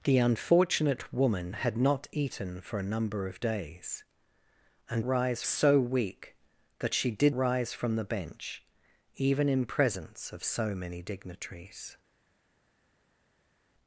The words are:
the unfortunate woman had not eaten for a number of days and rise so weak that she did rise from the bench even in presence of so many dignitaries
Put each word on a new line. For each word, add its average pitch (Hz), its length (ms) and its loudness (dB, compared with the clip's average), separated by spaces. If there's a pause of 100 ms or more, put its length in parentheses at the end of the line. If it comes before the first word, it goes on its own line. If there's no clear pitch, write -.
the 135 140 4
unfortunate 139 960 2
woman 104 400 0
had 113 240 -2
not 135 340 2
eaten 95 500 -4
for - 180 -6
a 95 40 -2
number 104 440 -2
of 92 120 -10
days 90 640 -6 (840)
and 117 160 -2
rise 127 380 0
so 143 360 4
weak 120 560 -2 (440)
that 117 140 -2
she - 180 0
did 139 240 4
rise 127 380 0
from 113 240 0
the 110 80 -2
bench - 580 -6 (540)
even 139 320 2
in 131 160 4
presence - 680 -2
of 90 120 -12
so 107 300 -2
many 87 260 -6
dignitaries 90 960 -10 (1900)